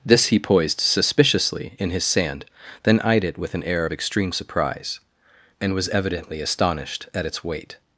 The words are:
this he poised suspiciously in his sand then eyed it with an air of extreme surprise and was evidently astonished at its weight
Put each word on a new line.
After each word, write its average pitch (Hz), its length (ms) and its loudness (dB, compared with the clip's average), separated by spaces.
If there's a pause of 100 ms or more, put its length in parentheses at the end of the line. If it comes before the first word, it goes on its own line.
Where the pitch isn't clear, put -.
this 113 220 6
he 107 120 4
poised 87 420 2
suspiciously - 960 0
in 90 140 -2
his 87 120 -2
sand 71 420 0 (380)
then 110 180 6
eyed 113 220 2
it 85 140 -4
with 90 160 -6
an 87 100 -4
air 85 220 -2
of 82 80 -2
extreme 92 400 -2
surprise - 720 -4 (600)
and 98 140 0
was 92 140 -2
evidently 87 520 -2
astonished 76 720 -2
at 85 140 -4
its - 160 -8
weight 78 360 -8 (200)